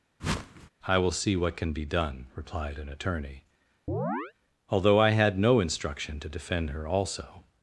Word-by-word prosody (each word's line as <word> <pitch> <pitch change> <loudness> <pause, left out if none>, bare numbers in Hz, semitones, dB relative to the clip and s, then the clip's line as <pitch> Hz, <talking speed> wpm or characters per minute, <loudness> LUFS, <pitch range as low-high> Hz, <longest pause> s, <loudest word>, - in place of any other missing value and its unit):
"I 95 0 +5
will 90 -1 +3
see 95 +3 +1
what 85 -1 0
can 80 - -3
be 75 +1 -6
done," 70 -5 -2
replied 75 -1 -8
an 75 -2 -10
attorney, 70 -3 -6 1.2
"although 105 0 +6
I 110 0 +8
had 105 -3 +4
no 120 +3 +7
instruction 80 -2 -3
to 90 - -9
defend 85 -1 -4
her 75 +2 -8
also." 95 +2 -3
85 Hz, 150 wpm, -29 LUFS, 75-95 Hz, 1.2 s, I